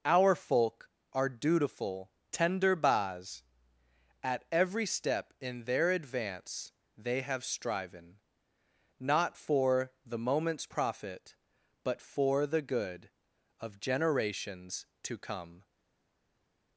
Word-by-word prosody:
Our 185 +2 +8
folk 115 -6 +1 0.2
are 135 0 +2
dutiful; 130 - 0 0.2
tender 185 +3 +4
bas 95 - +1 0.8
at 125 -1 -2
every 185 +7 +3
step 190 - -1
in 125 -3 -7
their 130 +9 +3
advance 125 - -3 0.3
they 120 +4 -1
have 130 -1 -3
striven, 90 0 -4 0.8
not 145 +6 +2
for 130 -3 +2
the 115 -1 -5
moment's 150 +6 0
profit, - - -4 0.5
but - - -2
for 140 +1 +2
the 160 +2 +1
good 120 -10 -4 0.5
of 105 -3 -10
generations 105 - -1 0.2
to - - -4
come. 85 +2 -9
130 Hz, 100 wpm, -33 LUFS, 105-155 Hz, 0.8 s, Our